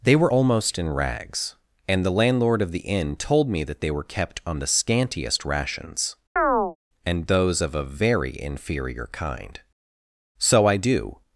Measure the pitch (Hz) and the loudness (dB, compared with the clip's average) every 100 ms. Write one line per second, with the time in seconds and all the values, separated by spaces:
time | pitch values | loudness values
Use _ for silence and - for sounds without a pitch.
0 | - 151 170 127 131 113 - - 82 69 | 6 4 6 4 4 2 0 -2 -2 -2
1 | 69 113 - - - - _ _ - 95 | -2 -4 -8 -8 -10 -12 _ _ -2 0
2 | 92 92 117 127 117 113 92 87 - 98 | 2 2 4 4 2 2 0 -4 -2 -2
3 | 76 71 - 151 143 90 73 73 78 73 | -2 -6 0 2 2 -2 -2 -4 -4 -4
4 | - - 87 - - 78 69 - - 117 | -6 -6 -6 -6 -6 -6 -2 -2 0 0
5 | 127 - 60 - - 71 67 - - - | 0 -4 -6 -4 -2 -4 -4 -8 -10 -6
6 | - - _ 359 302 262 381 - _ _ | -6 -8 _ -2 2 2 0 -6 _ _
7 | - - 80 95 92 85 80 76 67 69 | -2 -2 2 2 4 2 -2 -4 -6 0
8 | 110 113 65 - 71 69 - 73 64 60 | 2 2 -2 -6 -8 -8 -6 -4 -4 -8
9 | 58 - 78 62 - - _ _ _ _ | -12 -8 -6 -6 -12 -18 _ _ _ _
10 | _ _ _ _ - 117 104 101 113 110 | _ _ _ _ 4 6 6 4 2 0
11 | 50 - _ | -2 -12 _